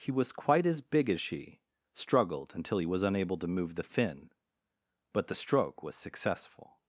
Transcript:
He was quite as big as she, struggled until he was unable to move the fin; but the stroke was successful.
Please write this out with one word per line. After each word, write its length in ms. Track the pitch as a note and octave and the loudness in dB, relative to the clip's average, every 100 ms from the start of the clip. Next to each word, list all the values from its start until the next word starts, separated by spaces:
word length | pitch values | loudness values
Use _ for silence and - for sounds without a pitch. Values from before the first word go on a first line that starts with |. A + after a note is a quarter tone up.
He 80 | - | 0
was 220 | C3 B2+ | 0 0
quite 340 | - - - | -2 4 4
as 160 | F3 D#3 | 4 0
big 300 | - D#3 C3+ | 0 2 2
as 100 | E2+ | 0
she, 400 | - D2 - - _ _ _ | -2 -8 -10 -18 _ _ _
struggled 640 | - - C3 F#2 D2+ - - | -16 2 4 4 -2 -6 -10
until 220 | E2 G2+ | -2 0
he 80 | E2+ | 2
was 180 | F#2 | 2
unable 320 | G2 G2 F2+ F2 | 2 2 0 -2
to 120 | E2+ | -2
move 280 | F2+ E2+ E2 | -2 -2 -6
the 80 | |
fin; 480 | - - A2+ C#2 D2 _ _ _ _ _ _ _ _ | -4 -2 -2 -4 -18 _ _ _ _ _ _ _ _
but 160 | G#2+ - | -4 -4
the 80 | - | -8
stroke 480 | - C#3 D#2 - | 0 2 2 -4
was 100 | D#2 | -12
successful. 840 | - E2 - - F2+ - - - _ | -12 -14 -6 -4 -4 -8 -20 -20 _